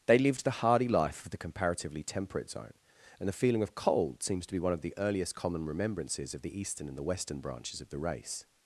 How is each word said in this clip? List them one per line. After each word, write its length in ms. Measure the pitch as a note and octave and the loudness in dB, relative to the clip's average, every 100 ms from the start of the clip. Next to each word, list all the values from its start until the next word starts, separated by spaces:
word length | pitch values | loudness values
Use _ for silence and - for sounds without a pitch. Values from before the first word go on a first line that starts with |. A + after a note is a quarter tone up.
They 120 | - A#2+ | 8 8
lived 260 | C#3 B2+ | 8 4
the 80 | C3+ | -2
hardy 360 | A#2+ A#2 A#2+ B2 | 2 6 6 6
life 380 | G2 D#2 - | 4 2 -2
of 60 | - | -10
the 60 | - | -8
comparatively 640 | E2 - F2+ F2+ D#2+ D2+ | -8 0 0 0 -4 -6
temperate 460 | - G2 F#2+ - - | -6 -6 -4 -4 -6
zone; 240 | - - - _ _ - - | -10 -12 -18 _ _ -20 -4
and 80 | F#2+ | -4
the 60 | |
feeling 280 | - B2+ A#2 | 2 2 4
of 140 | G#2 | 0
cold 480 | - - D3 D#2 B1 | 2 2 4 2 -2
seems 220 | - F#2 F2 | -2 -2 -2
to 60 | |
be 60 | F#2+ | 0
one 140 | F2+ | 2
of 80 | E2+ | 0
the 120 | E2 - | -2 -2
earliest 380 | G2+ G2+ F2 | 0 0 -2
common 300 | - F2+ E2+ | -2 -2 -2
remembrances 680 | D#2 D#2 G#2+ F#2 C2+ - C2+ | -2 -2 -2 -2 -4 -6 -6
of 80 | C#2 | -8
the 160 | E2 G2 | -8 -6
eastern 300 | G2 - D2 | -6 -6 -8
and 80 | C2+ | -4
the 60 | |
western 360 | D2 F2+ - C#2+ | -2 -2 -4 -6
branches 420 | C2 B1 A#1 - | -6 -8 -10 -10
of 80 | - | -10
the 80 | C#2+ | -4
race. 480 | E2 B1+ - - - _ | -4 -4 -8 -12 -12 _